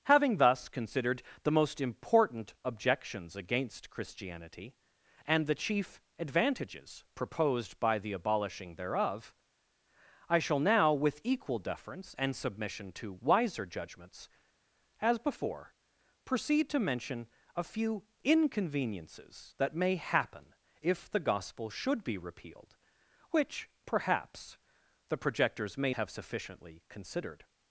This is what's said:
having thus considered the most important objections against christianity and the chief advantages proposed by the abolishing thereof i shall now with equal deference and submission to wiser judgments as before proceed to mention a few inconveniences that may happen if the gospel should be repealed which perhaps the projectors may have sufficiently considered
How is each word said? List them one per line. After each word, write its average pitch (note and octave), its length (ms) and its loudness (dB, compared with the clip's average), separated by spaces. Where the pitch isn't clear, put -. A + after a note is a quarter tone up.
having C4+ 340 6
thus C3 300 6
considered B2 540 -2
the D3+ 80 4
most D#3 280 2
important B2 760 2
objections A2+ 720 -2
against A#2 560 -4
christianity F2 840 -10
and D#3 180 4
the D3 100 2
chief - 460 -4
advantages E3 880 -2
proposed B2 680 0
by A2 200 4
the G2+ 120 -6
abolishing G2 640 -2
thereof G#2 600 -4
i E3+ 120 4
shall D3+ 200 2
now E3+ 340 6
with C#3+ 300 2
equal B3 360 -2
deference B2 560 -8
and C3+ 200 0
submission G#2 580 -6
to G#2 200 -8
wiser D3+ 540 2
judgments - 600 -10
as A3+ 180 2
before F#2 560 -4
proceed D4 460 0
to C#4+ 100 0
mention B2 480 -2
a F3 80 -2
few A3 420 -4
inconveniences D3 1300 0
that C#3 180 0
may F#3 180 2
happen A#2+ 600 -2
if F3 280 -2
the G3 120 0
gospel A2 480 -2
should B3+ 340 -2
be G#2+ 140 -2
repealed - 580 -12
which - 380 0
perhaps - 720 -2
the D3+ 100 -2
projectors A#2+ 600 0
may C3+ 180 0
have G#2+ 160 -2
sufficiently F#2 760 -10
considered F#2+ 560 -10